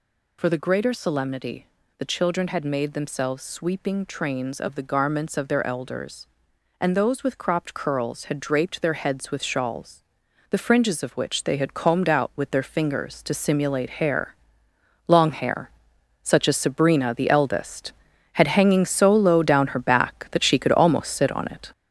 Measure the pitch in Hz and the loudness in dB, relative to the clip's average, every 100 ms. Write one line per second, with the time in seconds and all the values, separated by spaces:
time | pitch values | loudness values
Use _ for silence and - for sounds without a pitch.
0 | _ _ _ _ 175 160 170 190 247 240 | _ _ _ _ -2 0 0 0 0 -2
1 | 180 143 135 131 123 - _ _ _ _ | -2 -2 -4 -6 -10 -12 _ _ _ _
2 | 131 - 175 175 180 180 147 143 147 147 | -8 -2 0 0 -4 -4 -4 -4 -4 -6
3 | 147 - 131 131 - - 170 190 202 196 | -8 -4 -4 -6 -12 -8 -6 -4 -4 -6
4 | 190 - 151 131 131 139 139 139 135 139 | -6 -6 -4 -4 -6 -6 -8 -8 -4 0
5 | 143 151 156 - 139 143 - 127 127 123 | 0 -2 -4 -6 -2 -2 -2 -6 -8 -10
6 | - - - _ _ _ _ _ 180 185 | -10 -16 -20 _ _ _ _ _ -2 2
7 | 214 262 262 - - 175 - - - 135 | 0 0 -4 -4 -2 -2 -4 -6 -2 -2
8 | 117 - - 147 - 147 175 - 165 156 | -4 -8 -8 -8 0 0 0 -2 -4 -2
9 | 143 135 - 143 - 139 123 76 - - | -4 -4 -6 -8 -4 -4 -4 -6 -14 -20
10 | _ _ _ _ _ 202 - 240 220 156 | _ _ _ _ _ -4 2 2 4 -2
11 | - - 135 - - 143 139 - 170 175 | -6 -6 -6 -4 -2 -2 -2 0 2 2
12 | 165 147 123 - 143 135 - - 156 135 | 2 2 0 -4 -2 -2 -2 -4 -2 -4
13 | 139 - - 151 - 147 143 135 123 - | -6 -12 -8 -4 0 0 0 -2 -6 -4
14 | 156 131 - _ _ _ _ _ _ _ | -2 -2 -4 _ _ _ _ _ _ _
15 | - 170 156 131 123 - - _ _ _ | 4 6 6 0 -6 -6 -8 _ _ _
16 | _ _ - 156 - 139 147 135 165 160 | _ _ 2 2 4 0 -2 2 4 4
17 | 127 120 131 147 139 - - - - _ | 0 -2 2 2 2 -2 -6 -16 -18 _
18 | _ _ _ - 151 196 196 190 180 - | _ _ _ 2 4 6 4 4 2 4
19 | 196 214 190 170 160 143 135 127 - 127 | 6 6 6 4 4 4 2 -2 2 2
20 | - _ - - - 131 - - 170 131 | 2 _ -6 -2 2 2 4 6 6 4
21 | - - - - - - - _ _ | -2 -2 0 0 -6 -10 -18 _ _